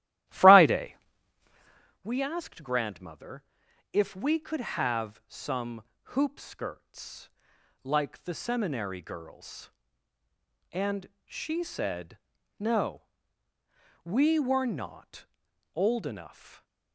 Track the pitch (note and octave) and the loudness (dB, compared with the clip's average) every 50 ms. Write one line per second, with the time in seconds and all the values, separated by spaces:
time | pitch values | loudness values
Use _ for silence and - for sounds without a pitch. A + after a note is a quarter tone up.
0 | _ _ _ _ _ _ - - - F#3 G3 F#3+ E3 B2 G#2 D#2 D2 - - _ | _ _ _ _ _ _ 0 8 12 12 12 12 10 8 4 0 -2 -8 -14 _
1 | _ _ _ _ _ _ _ _ _ _ _ _ _ - - - _ _ _ _ | _ _ _ _ _ _ _ _ _ _ _ _ _ -20 -20 -20 _ _ _ _
2 | _ G#3 B3 C4 C4+ C#4+ D#4+ F4 - - - - D3 B2+ B2+ B2 A2+ G#2+ F#2 - | _ -4 -2 -2 -2 -2 -4 -6 -6 -8 -16 -16 -6 -2 0 0 0 -2 -6 -8
3 | F2+ E2 D#2 D#2 - - A#2+ C#3 _ _ _ _ _ _ _ _ _ _ - G3 | -14 -14 -14 -14 -14 -14 -14 -14 _ _ _ _ _ _ _ _ _ _ 0 0
4 | G3 - - F#3 G#3 D4 D#4+ D#4 D#4+ - D#4+ C#4 A3 - - - C#3+ B2 A#2+ A2+ | 0 0 -4 -4 -2 -2 -2 -2 -4 -6 -6 -6 -6 -6 -4 -2 -2 0 0 -2
5 | A2+ G#2+ G#2+ - _ _ - - - - C3+ B2+ A#2+ A#2+ A#2 A2+ - _ _ _ | -4 -6 -10 -20 _ _ -18 -12 -6 -4 -4 -4 -4 -6 -8 -12 -14 _ _ _
6 | _ - - C4+ D4 C#4 C#4+ - - - - - A#2+ F#2 D2+ _ _ _ _ - | _ -6 -2 -2 -2 -2 -4 -14 -20 -20 -10 -8 -8 -8 -8 _ _ _ _ -18
7 | - - - - - _ _ _ _ _ _ _ _ _ _ _ _ B2+ C#3+ D3 | -18 -16 -18 -18 -20 _ _ _ _ _ _ _ _ _ _ _ _ 0 0 0
8 | D3+ C3+ - - _ F3+ E3+ - - - A#3+ A#3+ A3 E3+ C#3 A#2 G#2 G2 F#2+ F2+ | 0 0 -8 -12 _ -8 -8 -6 -4 -4 -2 -2 -2 -2 -2 -2 -4 -4 -6 -8
9 | E2+ - F#2+ E2+ E2 D#2 D#2 D#2+ - - - - - - _ _ _ _ _ _ | -8 -8 -10 -8 -10 -12 -16 -18 -18 -18 -18 -18 -20 -20 _ _ _ _ _ _
10 | _ _ _ _ _ _ _ _ _ _ _ _ _ _ - F#3 G3 G3+ G3+ G3 | _ _ _ _ _ _ _ _ _ _ _ _ _ _ -6 -4 -2 -2 -4 -6
11 | F3+ - _ _ _ _ - - - - D#4 E4+ F4 - - - - G2 F2 F2 | -8 -12 _ _ _ _ -14 -12 -6 -4 -4 -4 -4 -6 -6 -4 -4 -4 -4 -6
12 | F2 E2 - _ _ _ _ _ _ _ _ _ G3+ A3 A#3 G#3+ C#3+ F#2+ D2+ D2+ | -8 -12 -16 _ _ _ _ _ _ _ _ _ -2 0 0 0 0 -2 -6 -10
13 | _ _ _ _ _ _ _ _ _ _ _ _ _ _ _ _ _ _ _ _ | _ _ _ _ _ _ _ _ _ _ _ _ _ _ _ _ _ _ _ _
14 | _ E3+ F3+ B3+ D4 D#4 D#4+ D#4 C4+ B3 C4 C4 C4 B3 F#3+ C3 G2+ - E2 E2 | _ -4 0 2 2 4 2 2 2 0 0 0 0 -2 -2 -4 -6 -8 -10 -16
15 | - _ - - - _ _ _ _ _ _ _ _ _ _ D#3+ F#3+ G#3+ A#3+ A#3 | -20 _ -20 -20 -20 _ _ _ _ _ _ _ _ _ _ 0 0 0 0 -2
16 | E3 C#3 A2 F#2 E2 D2+ - - - - - - _ _ _ _ _ _ | -4 -6 -8 -8 -10 -14 -18 -20 -20 -20 -20 -20 _ _ _ _ _ _